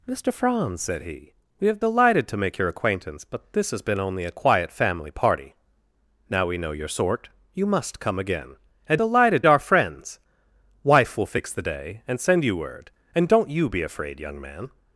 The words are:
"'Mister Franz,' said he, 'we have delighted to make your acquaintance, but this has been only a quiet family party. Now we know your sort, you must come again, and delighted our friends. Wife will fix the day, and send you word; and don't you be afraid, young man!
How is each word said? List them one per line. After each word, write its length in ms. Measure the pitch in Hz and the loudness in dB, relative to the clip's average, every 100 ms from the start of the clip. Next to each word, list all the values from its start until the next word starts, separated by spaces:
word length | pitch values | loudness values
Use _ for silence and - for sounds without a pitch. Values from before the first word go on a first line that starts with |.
| - | -8
"'Mister 240 | 254 - | -4 -4
Franz,' 500 | - 247 240 135 90 | 0 0 0 -2 -4
said 220 | - 82 | -6 -6
he, 280 | 82 69 73 _ _ _ | -8 -12 -16 _ _ _
'we 80 | 202 | -2
have 140 | 214 | 0
delighted 480 | 226 226 247 196 113 | 0 4 4 4 0
to 80 | 101 | -2
make 200 | 95 - | -2 0
your 120 | 92 | -2
acquaintance, 560 | - 113 95 - 76 | 0 -2 -2 -6 -14
but 280 | - 113 _ | -12 -14 _
this 180 | 208 202 | -4 -2
has 100 | 104 | -4
been 160 | - 98 | -2 -2
only 260 | 95 92 | -2 -4
a 60 | 85 | -6
quiet 400 | - 139 101 85 | 0 4 4 2
family 400 | - 113 87 76 | -2 0 0 -8
party. 460 | - 117 78 69 _ _ _ _ _ _ _ _ | 0 0 0 -4 _ _ _ _ _ _ _ _
Now 160 | 95 90 | -2 -2
we 120 | 87 | -2
know 140 | 82 | -6
your 160 | 76 76 | -6 -8
sort, 420 | - 90 117 - _ _ | -2 -2 -2 -8 _ _
you 140 | - 202 | -4 0
must 340 | 196 - - | 0 -2 -6
come 180 | 110 95 | -4 -4
again, 380 | 95 85 64 69 _ _ - | -4 -6 -6 -20 _ _ -2
and 120 | 156 | 0
delighted 480 | 226 240 240 156 | 2 4 4 4
our 140 | 160 143 | 4 4
friends. 600 | - 185 98 71 - - _ _ _ _ _ _ | 4 2 2 -6 -18 -20 _ _ _ _ _ _
Wife 340 | - 143 113 - | 4 6 6 -2
will 100 | 98 | -2
fix 240 | - - | -2 -4
the 100 | - | -6
day, 420 | 90 71 73 107 - | -6 -6 -10 -12 -8
and 140 | 123 | -2
send 240 | - 180 | 2 2
you 100 | 135 | 2
word; 360 | 90 71 - - _ _ | -2 -6 -12 -20 _ _
and 140 | 170 175 | -2 4
don't 220 | 226 185 | 4 2
you 200 | 156 143 | -2 -2
be 120 | 95 | -2
afraid, 400 | 76 - 71 71 | -4 -6 -10 -8
young 180 | 73 71 | -12 -12
man! 300 | 69 76 127 _ _ | -14 -12 -14 _ _